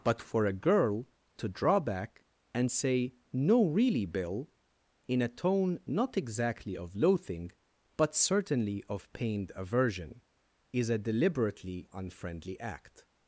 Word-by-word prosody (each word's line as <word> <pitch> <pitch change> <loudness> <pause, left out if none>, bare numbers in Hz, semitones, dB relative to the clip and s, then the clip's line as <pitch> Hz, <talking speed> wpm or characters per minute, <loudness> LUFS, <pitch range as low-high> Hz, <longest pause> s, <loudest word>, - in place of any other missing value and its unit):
but 115 -1 +2
for 110 -2 +1
a 100 - +1
girl 115 - +3 0.3
to 110 - -4
draw 185 - +3
back 100 - -6 0.3
and 125 +1 +1
say, 125 0 +1 0.2
'No, 200 - +5
really, 205 - +3
Bill!' 90 0 -4 0.6
in 125 0 +1
a 120 - +1
tone 180 +6 +1
not 245 +1 -1
exactly 115 - -2
of 85 +2 -11
loathing, 100 - +1 0.5
but 155 0 +3
certainly 145 - +3
of 100 -2 -7
pained 105 -6 -3
aversion, 95 -3 -1 0.5
is 125 -2 0
a 115 -2 +2
deliberately 110 - -1
unfriendly 90 -1 -10
act. - - -11
115 Hz, 130 wpm, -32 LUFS, 95-155 Hz, 0.6 s, No